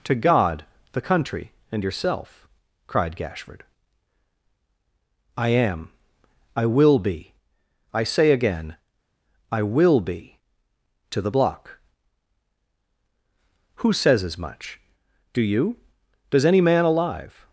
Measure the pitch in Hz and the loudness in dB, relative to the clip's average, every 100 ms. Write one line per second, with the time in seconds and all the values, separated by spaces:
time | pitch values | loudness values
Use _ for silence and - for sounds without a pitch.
0 | - 123 170 151 90 78 - _ _ 131 | -2 0 4 4 2 -2 -12 _ _ -8
1 | - 185 143 87 - _ _ 110 95 - | 0 0 0 -8 -12 _ _ -4 -4 -4
2 | 180 135 - _ _ _ _ _ _ 107 | -6 -6 -10 _ _ _ _ _ _ -2
3 | 85 82 80 - - - - _ _ _ | -2 -6 -12 -12 -18 -20 -20 _ _ _
4 | _ _ _ _ _ _ _ _ _ _ | _ _ _ _ _ _ _ _ _ _
5 | _ _ _ - 117 120 113 85 80 _ | _ _ _ -4 0 2 0 -4 -12 _
6 | _ _ _ _ _ 120 117 123 151 135 | _ _ _ _ _ -4 -2 4 4 4
7 | 95 80 - _ _ _ _ _ _ 110 | 0 -6 -12 _ _ _ _ _ _ -6
8 | 113 - 156 131 117 82 78 - _ _ | -4 2 2 4 0 -2 -10 -14 _ _
9 | _ _ _ _ _ 113 104 123 175 139 | _ _ _ _ _ -4 -2 2 4 4
10 | 90 87 - _ _ _ _ _ _ _ | 0 -10 -14 _ _ _ _ _ _ _
11 | _ - 101 131 117 80 - - _ _ | _ -4 -2 0 0 -2 -20 -20 _ _
12 | _ _ _ _ _ _ _ _ _ _ | _ _ _ _ _ _ _ _ _ _
13 | _ _ _ _ _ _ _ - 233 196 | _ _ _ _ _ _ _ -4 -2 2
14 | 156 120 90 82 78 - - - _ _ | 2 2 0 -10 -12 -14 -18 -18 _ _
15 | _ _ _ 123 107 104 185 240 _ _ | _ _ _ -4 0 0 -2 -6 _ _
16 | _ _ _ 143 147 190 170 170 170 160 | _ _ _ 2 4 4 4 2 2 0
17 | 170 85 - - _ | -2 -6 -14 -20 _